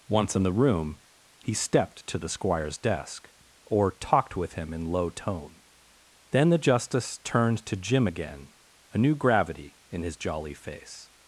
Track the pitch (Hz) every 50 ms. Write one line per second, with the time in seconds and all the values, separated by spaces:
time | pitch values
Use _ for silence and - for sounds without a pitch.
0 | _ - 107 107 104 95 - 98 95 92 90 110 135 143 98 85 78 76 76 -
1 | _ _ _ _ _ _ _ _ - - 110 - - - - 147 98 - - -
2 | - - - 90 82 82 - - - 98 87 80 78 76 73 - - 113 98 73
3 | 69 - - - - - _ _ - _ _ _ _ - 113 101 101 95 - _
4 | - - - 139 - - - 95 87 - - 90 80 80 82 80 82 82 87 90
5 | 87 85 80 - - 110 98 82 73 - 82 - _ _ _ _ _ _ _ _
6 | _ _ _ _ _ _ - 127 147 170 170 165 - 147 127 123 - - - 127
7 | - - - - _ - - 123 117 117 113 107 - - 113 95 92 101 127 135
8 | 123 104 82 87 80 71 73 69 69 - _ _ _ _ _ _ _ _ - 104
9 | 117 143 151 143 135 127 117 104 87 82 76 73 73 71 _ _ _ _ - 87
10 | 82 85 80 - - 87 78 78 78 76 73 - - - 73 71 - - - -
11 | - - _ _ _